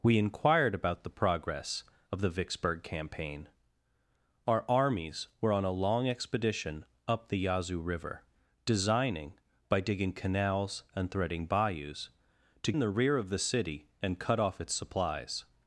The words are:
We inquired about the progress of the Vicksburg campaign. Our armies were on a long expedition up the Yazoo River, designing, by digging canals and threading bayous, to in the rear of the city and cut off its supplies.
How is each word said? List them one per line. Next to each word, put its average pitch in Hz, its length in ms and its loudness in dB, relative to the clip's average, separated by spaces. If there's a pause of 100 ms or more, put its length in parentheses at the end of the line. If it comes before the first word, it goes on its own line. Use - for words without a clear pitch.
We 117 140 8
inquired 123 560 4
about 87 300 -2
the - 80 -8
progress 82 720 -2 (280)
of 95 100 -4
the 98 80 2
Vicksburg 85 520 -2
campaign. 78 680 -8 (960)
Our 113 200 2
armies 123 600 0 (120)
were 110 140 4
on 98 100 2
a 95 80 0
long 104 380 2
expedition 110 760 -2 (220)
up 117 220 -2
the 104 80 0
Yazoo 90 420 0
River, 82 440 -6 (420)
designing, 107 680 0 (360)
by 98 100 4
digging 95 340 0
canals 98 680 0 (120)
and 92 160 -2
threading 85 340 -2
bayous, 87 640 -2 (540)
to - 80 0
in 156 80 0
the 113 100 2
rear 131 280 2
of 98 120 -4
the 95 80 0
city 92 500 -2 (140)
and 92 160 0
cut 113 220 0
off 98 200 0
its - 140 -6
supplies. 76 720 -4 (200)